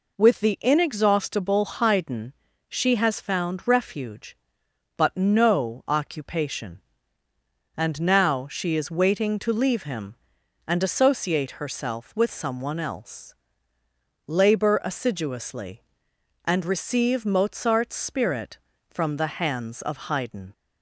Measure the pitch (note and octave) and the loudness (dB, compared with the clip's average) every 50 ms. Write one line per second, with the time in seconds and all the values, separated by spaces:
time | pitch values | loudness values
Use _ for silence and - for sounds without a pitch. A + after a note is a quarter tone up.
0 | _ _ _ - G#3 A3+ A#3+ - G#3 A3 G3+ _ - A#3+ C#4+ E4 F4 D4+ A3+ G3+ | _ _ _ 6 6 6 6 6 0 0 0 _ 2 4 4 4 4 0 0 2
1 | G#3+ G#3 G3+ G3+ - - - G#3+ F#3 G3+ G3+ G3+ G#3 - - - A#3 A3 G#3 F#3+ | 4 4 4 4 0 -2 -4 -4 0 2 2 2 0 -2 -2 0 2 2 2 2
2 | E3+ - B2+ A2 A2 B2 - _ _ _ _ _ _ _ - - - B3+ B3 G#3 | 0 -2 -6 -6 -6 -8 -12 _ _ _ _ _ _ _ -8 -2 0 2 2 2
3 | A#3 A3+ G#3 - - - G3 F3+ F3 F3 F#3 F3+ - A#3+ B3 B3 A#3+ - - D3 | 2 0 0 -2 -4 -4 -2 -2 -2 -2 -4 -4 2 2 2 2 2 -2 -8 -8
4 | C3 A#2 G#2 - - - - _ _ _ _ _ _ _ _ _ _ _ _ - | -8 -8 -10 -12 -16 -20 -20 _ _ _ _ _ _ _ _ _ _ _ _ 0
5 | D#3+ - _ F#3 F#3 G3+ G#3 A3 A#3 A#3 G3+ D3+ B2 A2+ A#2 C3+ - - D3 D3+ | 0 0 _ 2 2 4 4 4 4 4 4 2 0 -2 -6 -10 -4 -2 -2 -2
6 | C#3+ _ - D#3 C#3+ - - E3+ D#3 C#3 - - A#2 F#2+ E2 - _ _ _ _ | -2 _ -10 -12 -10 -4 -2 -2 -2 -2 -4 -8 -8 -10 -12 -14 _ _ _ _
7 | _ _ _ _ _ _ _ _ _ _ _ _ _ _ _ - D#3+ D#3+ D3 C#3+ | _ _ _ _ _ _ _ _ _ _ _ _ _ _ _ -2 -2 -2 0 0
8 | E3 F3+ F#3+ G3 F#3 E3 C#3 C3 C3+ C#3+ - - - F3 D#3+ D#3 D3 - E3 D#3+ | 2 4 4 4 4 4 0 0 -4 -8 -10 -4 -2 0 0 0 -2 -2 0 2
9 | F#3 F#3+ G3+ - A3 G#3+ G#3+ G3+ - A#3 A3 G#3+ C4 C4+ B3 G#3 - C#3+ C3 A2 | 2 2 2 0 -2 -2 -2 -2 -2 -2 0 2 2 0 0 0 -2 -6 -6 -6
10 | G2+ G2 A#2 _ _ _ _ _ _ _ _ _ _ - E3+ F3 F#3 F3+ - - | -6 -8 -12 _ _ _ _ _ _ _ _ _ _ -2 0 0 0 -2 2 4
11 | C4 C4+ C4+ - - F#3 E3 D3 C#3 C3 - - D3+ C3+ - - - B2+ A2+ A#2 | 4 4 4 2 -2 -2 0 0 -2 -4 -6 -8 -8 -8 -6 -6 -6 -4 -6 -6
12 | - - _ G#3+ A#3 A#3 - - - C#3+ B2+ B2+ B2+ C#3+ D#3 E3 E3 C3+ F#2 F2+ | -10 -10 _ -2 -2 -2 -2 -6 -6 -6 -4 -4 -4 -4 -4 -4 -4 -6 -6 -8
13 | A#2 - - - - - _ _ _ _ _ _ _ _ _ _ _ _ _ _ | -12 -16 -18 -18 -20 -20 _ _ _ _ _ _ _ _ _ _ _ _ _ _
14 | _ _ _ _ _ - D#3 F3 F#3+ G#3 A3 F#3 G#3+ G#3 G#3 - - F#3+ - - | _ _ _ _ _ -2 2 4 6 6 6 4 4 2 2 2 0 -6 -8 -2
15 | - B3+ G#3 - D#3+ C#3+ B2+ A#2+ - - - B2 G#2 F2+ F#2+ - _ _ _ _ | -2 -2 -2 0 -4 -4 -4 -6 -10 -10 -8 -8 -8 -8 -12 -14 _ _ _ _
16 | _ _ _ _ _ _ _ _ _ - F3 F#3 E3 E3+ F#3+ - - - - B3 | _ _ _ _ _ _ _ _ _ 0 0 0 0 -2 -4 -4 -2 -2 0 2
17 | A#3+ A#3+ B3+ B3 A3 G#3 G3 F#3 G3 G#3 - - - A#3+ A3+ A3+ A#3+ _ - - | 2 2 0 0 0 0 2 2 2 0 -2 -2 0 2 2 2 0 _ -6 -8
18 | - - _ C4+ B3 F#3 C#3 A#2 G#2 - - _ _ _ _ _ _ _ _ - | -8 -6 _ -2 0 0 0 -2 -6 -8 -14 _ _ _ _ _ _ _ _ -4
19 | E3 D3+ D3 C#3+ D#3+ D3 - - F3 D#3 C3+ A#2+ A#2 A2+ A2+ - - - D3 - | -2 -2 0 -2 -4 -4 -2 -4 -2 -2 -2 -4 -6 -8 -10 -8 -8 -8 -8 -8
20 | - - D3+ C#3 B2+ A2+ - G2+ F#2+ F#2 - _ _ _ _ _ | -4 -2 -2 -2 -2 -4 -8 -12 -12 -12 -16 _ _ _ _ _